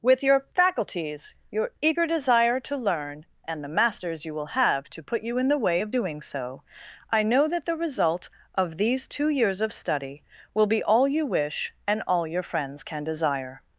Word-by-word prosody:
With 260 +2 +5
your 275 0 +4
faculties, 175 - 0 0.2
your 450 +3 -1
eager 320 +2 +3
desire 250 -6 +3
to 285 +3 -5
learn, 150 - -3 0.2
and 160 -2 -5
the 145 +3 -8
masters 175 -9 +1
you 160 - -6
will 150 -1 -5
have 190 - +1
to 160 - -11
put 225 +8 -4
you 240 +2 -3
in 260 +2 +2
the 295 - +4
way 175 -8 +1
of 210 - -4
doing 185 -11 -2
so, 130 -3 -4 0.5
I 220 -1 +3
know 255 +8 +4
that 340 0 -2
the 335 +1 -2
result 220 - 0 0.2
of 180 -4 -1
these 240 +8 +1
two 295 +1 -1
years 225 -9 +2
of 220 0 0
study 140 -4 -3 0.3
will 215 0 +4
be 220 +1 +1
all 230 +6 +5
you 305 +3 0
wish, 150 - -1
and 210 +1 +1
all 175 -2 +2
your 175 +3 -3
friends 145 -4 -3
can 150 -2 -7
desire." 140 -5 -2
210 Hz, 195 wpm, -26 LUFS, -, 0.5 s, With